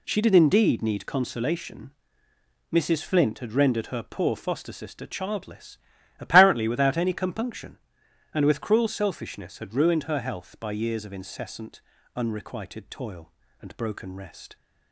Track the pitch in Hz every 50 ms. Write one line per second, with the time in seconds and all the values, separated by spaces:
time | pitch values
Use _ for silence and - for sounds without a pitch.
0 | _ - - 214 208 226 190 180 160 143 170 220 226 175 120 - 113 110 104 101
1 | - - - 139 127 - - 120 117 139 170 165 - - - - - 135 _ _
2 | _ _ _ _ _ _ _ _ _ _ _ _ _ _ - 165 160 - 170 147
3 | - - - 185 147 110 110 - 127 113 107 135 143 139 117 113 110 - 127 117
4 | 110 _ - - 185 143 110 - - 180 170 - - - - - 110 101 - -
5 | - - - - 190 196 214 196 - - 85 - - - - _ _ _ _ _
6 | _ _ _ _ 131 - - 180 190 196 - 120 110 110 120 123 139 139 131 165
7 | 180 185 180 - 185 185 143 - 240 254 - - - - - _ _ _ _ _
8 | _ _ _ _ _ _ - 156 147 147 143 - - - 208 233 233 214 - -
9 | 208 202 - - 113 - - - 92 82 - - 113 98 110 127 156 170 170 160
10 | - - 156 135 110 127 107 90 - - - _ 110 107 107 107 113 117 113 110
11 | 107 101 98 95 92 - - - 117 - - - 110 110 - - _ _ _ _
12 | _ _ _ 131 120 113 107 107 - - - 113 98 - - 110 101 _ - -
13 | 135 110 95 85 82 _ _ _ _ _ _ _ - 95 - - 117 110 101 -
14 | - 95 92 95 98 92 - - - - - _ _ _ _ _ _ _